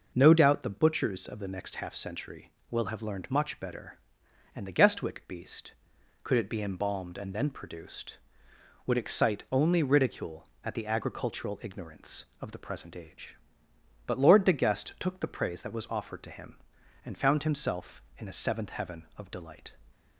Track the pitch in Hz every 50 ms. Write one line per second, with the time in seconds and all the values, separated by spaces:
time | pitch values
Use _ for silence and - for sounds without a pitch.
0 | _ _ _ 123 135 156 160 160 147 143 147 - - 107 98 - 156 160 156 -
1 | - 110 95 92 - 123 120 104 101 95 95 92 - - - - 101 90 - -
2 | - 92 85 - - 90 85 80 80 - _ _ _ _ 120 117 113 98 113 101
3 | 110 107 101 95 87 - 131 143 151 - - - - 90 85 85 82 - - _
4 | _ _ _ _ _ _ _ _ _ _ _ 123 101 95 90 - 180 208 - -
5 | 131 101 - - _ - 92 85 87 - - - - - - _ _ _ _ _
6 | - _ _ _ _ - 131 120 101 101 110 107 104 101 95 90 104 101 101 95
7 | 92 90 90 98 101 98 95 104 131 151 - - - - 82 82 82 - - -
8 | - - - - _ _ _ - - - - - - - - _ _ - 123 123
9 | 110 - - - 135 117 107 - - _ 139 135 151 170 180 175 151 127 139 143
10 | 135 110 - - 95 82 80 80 - - _ _ - 113 - 117 107 107 110 110
11 | - 131 - - - 117 - - - 107 101 - - 101 - 104 85 80 80 -
12 | - - - - - _ _ _ - 110 - 92 - - 95 - - 87 - 90
13 | 80 80 - - - - - - _ _ _ _ _ _ _ _ _ _ - -
14 | - - 117 120 135 147 190 214 185 196 165 127 127 110 104 - - - - -
15 | - 185 180 - - - - - 113 92 87 90 - 110 107 117 110 - 117 110
16 | - - 110 107 - 87 - - 85 - - - - _ _ _ - - _ -
17 | - 127 98 - - 139 147 151 - 156 147 - - 120 92 87 - - - -
18 | - - - - 113 98 - - - 127 107 110 107 - - - 98 90 87 80
19 | - - - - 101 - - 92 85 80 80 78 - - - - - - - _
20 | _ _ _